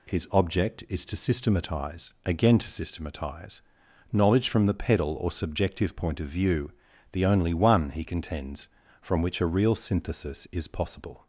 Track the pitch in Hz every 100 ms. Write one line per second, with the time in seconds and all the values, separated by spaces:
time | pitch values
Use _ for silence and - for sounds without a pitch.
0 | - 90 - 98 87 90 104 - - 92
1 | - 95 - 123 - 95 - 78 73 82
2 | - _ - 85 117 117 - - 82 -
3 | 78 - 73 67 92 - _ _ _ _
4 | _ 104 101 127 127 113 101 98 - 104
5 | 76 78 87 - 82 76 98 - 92 -
6 | 87 76 76 87 95 80 73 - _ _
7 | _ 92 95 101 85 82 110 104 73 73
8 | 80 87 - 78 67 71 - _ _ _
9 | - 87 87 - 85 90 107 107 - 90
10 | - - 73 - - 87 - - 85 -
11 | 82 -